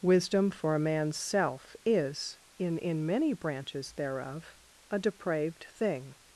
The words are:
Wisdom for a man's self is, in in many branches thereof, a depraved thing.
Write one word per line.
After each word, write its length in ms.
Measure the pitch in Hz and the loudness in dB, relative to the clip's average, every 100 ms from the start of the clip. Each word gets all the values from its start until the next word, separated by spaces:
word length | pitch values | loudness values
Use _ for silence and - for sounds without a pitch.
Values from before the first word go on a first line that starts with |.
Wisdom 460 | 180 185 175 196 196 | 6 6 6 2 2
for 240 | - 156 | 0 0
a 60 | 156 | 2
man's 360 | 156 156 151 | 2 0 0
self 600 | - - 202 170 131 - - | -4 -2 2 2 -2 -14 -4
is, 540 | 226 214 139 147 - - - - | 2 2 2 -4 -10 -12 -20 -6
in 220 | 180 165 | -2 -2
in 260 | 170 160 | -2 -2
many 280 | 156 220 320 | 0 2 0
branches 600 | 208 165 135 135 143 139 | 0 -2 -4 -6 -8 -8
thereof, 640 | - 143 135 131 151 - - - - - | -6 -4 -4 -6 -10 -14 -20 -20 -20 -6
a 80 | 208 | 0
depraved 720 | 208 - 185 156 156 - - | 0 -2 -2 0 0 -4 -18
thing. 460 | - 220 135 135 135 - | -2 -2 -2 -6 -18 -20